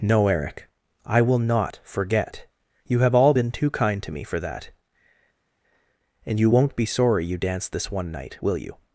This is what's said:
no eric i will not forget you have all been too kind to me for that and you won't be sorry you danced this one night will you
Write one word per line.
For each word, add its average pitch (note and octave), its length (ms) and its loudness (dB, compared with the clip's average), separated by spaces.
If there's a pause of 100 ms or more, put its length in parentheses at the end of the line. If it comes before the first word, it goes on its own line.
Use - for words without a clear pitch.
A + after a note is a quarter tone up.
no G#2 260 4
eric D#2 380 -2 (380)
i A2+ 160 2
will A#2+ 180 2
not A#2 440 0
forget - 640 -4 (400)
you A#2+ 120 0
have B2 140 4
all C3+ 220 6
been B2 180 0
too D3 180 -2
kind G#2 360 0
to D#2+ 80 -10
me D2 100 -8
for - 160 -6
that - 320 -8 (1500)
and A2 140 -2
you A2 100 6
won't B2 300 4
be A#2+ 80 0
sorry G#2+ 400 0
you F2 140 -4
danced F#2 340 -4
this - 180 -8
one F2+ 220 -6
night C2+ 300 -12
will F#2 160 0
you - 180 -12 (180)